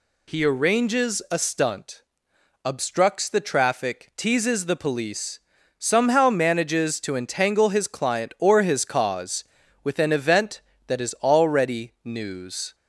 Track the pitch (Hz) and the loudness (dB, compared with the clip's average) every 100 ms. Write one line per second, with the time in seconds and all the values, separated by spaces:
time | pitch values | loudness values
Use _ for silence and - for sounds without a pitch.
0 | _ _ _ 160 151 131 156 220 240 247 | _ _ _ 0 0 2 2 2 0 0
1 | 247 202 - 170 - - 131 98 - - | -2 -4 -4 -4 -4 -2 -2 -2 -14 -20
2 | _ _ _ _ _ _ 131 131 - - | _ _ _ _ _ _ -8 -6 -6 2
3 | 190 190 - 208 - 143 127 127 127 - | 2 2 -4 -4 -2 2 2 0 -6 -6
4 | - - 214 240 220 226 175 175 151 120 | -14 -6 -2 0 0 -4 -4 -4 -2 -4
5 | 110 101 - - _ _ _ _ - 220 | -6 -8 -10 -14 _ _ _ _ 0 2
6 | 240 262 262 196 165 170 156 160 156 - | 4 4 4 4 2 2 0 0 -2 -4
7 | - 131 123 - 190 208 214 208 190 - | -4 -6 -6 -2 0 2 2 2 -4 -4
8 | 135 117 113 - 185 214 185 135 - 139 | -2 -2 -6 0 4 4 4 0 0 0
9 | 107 92 92 - - _ _ _ 143 - | 0 -2 -8 -10 -12 _ _ _ -6 -2
10 | 156 151 135 180 214 - _ _ - 123 | 0 2 4 2 2 -12 _ _ -6 -4
11 | 120 - 131 151 165 147 127 117 117 _ | -4 -4 2 4 4 2 0 -2 -8 _
12 | 120 113 104 92 92 - - _ | -10 -8 -8 -10 -10 -10 -10 _